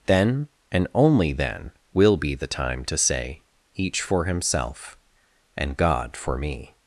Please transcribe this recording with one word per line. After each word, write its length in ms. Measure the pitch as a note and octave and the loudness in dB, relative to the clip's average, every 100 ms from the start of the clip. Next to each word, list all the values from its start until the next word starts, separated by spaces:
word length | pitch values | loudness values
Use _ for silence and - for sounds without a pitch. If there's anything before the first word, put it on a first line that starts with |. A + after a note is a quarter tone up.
then, 420 | - F#2+ G#2 C3+ D3 _ _ | 4 4 4 0 -6 _ _
and 160 | F#2 F#2 | -2 0
only 380 | - D3+ C#3 E2 | 4 6 6 2
then, 400 | C2+ C2+ F2 E2 _ _ | 0 -4 -4 -14 _ _
will 240 | F#2 G#2 F#2 | 4 6 6
be 180 | D2 | 0
the 140 | C#2 C2+ | -4 -6
time 360 | - C2 B1+ C2 | -4 -4 -4 -6
to 100 | D2 | -2
say, 440 | - C2 B1 C2 _ _ _ | 0 -2 -6 -12 _ _ _
Each 280 | - F#2 - | -6 -4 -4
for 220 | - F#2 | -2 0
himself, 760 | E2+ F2+ - D#2 A1+ - - - _ _ _ _ _ - | 0 -2 -2 -2 -4 -10 -20 -20 _ _ _ _ _ -8
and 200 | C#2+ C#2 | -6 0
God 400 | E2+ B1 A#1+ - | 0 0 -4 -8
for" 220 | - B1+ | -6 -4
me." 380 | D2 C#2 A2 _ | -4 -8 -14 _